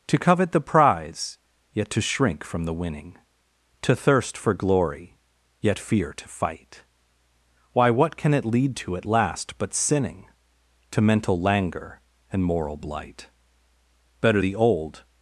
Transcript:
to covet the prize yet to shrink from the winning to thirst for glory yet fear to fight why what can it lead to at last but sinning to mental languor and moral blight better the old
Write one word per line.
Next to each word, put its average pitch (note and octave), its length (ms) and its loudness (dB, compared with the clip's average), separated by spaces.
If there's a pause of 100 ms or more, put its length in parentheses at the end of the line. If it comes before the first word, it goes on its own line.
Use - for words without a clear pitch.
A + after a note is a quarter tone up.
to D#3 100 2
covet F3 340 2
the E3 100 2
prize F#2+ 760 2 (360)
yet G#2 180 -2
to A2+ 100 0
shrink G#2 420 -2
from E2 220 -6
the E2 80 -4
winning E2 440 -8 (680)
to C3+ 120 2
thirst - 420 2
for - 160 -2
glory F2+ 640 0 (440)
yet G2+ 180 0
fear F#2 340 -2
to - 140 -18
fight - 560 -8 (920)
why B2 180 4
what B2+ 260 2
can D3+ 160 2
it C3+ 120 0
lead B2 320 0
to - 180 -6
at F2+ 100 -8
last G#2 520 0
but G2+ 160 -6
sinning G2+ 540 -2 (640)
to A#2 100 0
mental G#2+ 380 2
languor F#2+ 600 -2 (300)
and F#2+ 120 0
moral E2 340 -2
blight D#2 520 -12 (920)
better G#2+ 200 4
the F#2+ 180 0
old F#2 480 0 (180)